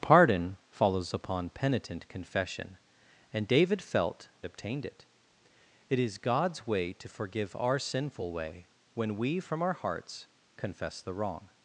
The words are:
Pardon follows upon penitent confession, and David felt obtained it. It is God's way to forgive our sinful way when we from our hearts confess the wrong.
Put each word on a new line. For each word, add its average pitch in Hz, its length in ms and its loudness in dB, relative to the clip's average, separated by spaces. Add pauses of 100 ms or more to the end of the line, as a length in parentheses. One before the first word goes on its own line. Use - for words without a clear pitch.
Pardon 101 560 6 (140)
follows 95 420 2
upon 90 380 -4
penitent 113 580 -4
confession, 92 680 -6 (540)
and 107 160 -2
David 175 340 4
felt - 480 -2 (160)
obtained 117 400 -8
it. - 200 -12 (840)
It 131 80 2
is 110 200 0
God's 151 500 0
way 95 260 2
to - 140 -16
forgive 104 480 -4
our 131 240 2
sinful 131 520 -4
way 82 360 -6 (260)
when 107 220 -2
we 135 240 -2
from 165 220 -4
our 180 120 0
hearts - 540 -6 (300)
confess - 440 -8
the 92 120 -8
wrong. 98 360 -6 (140)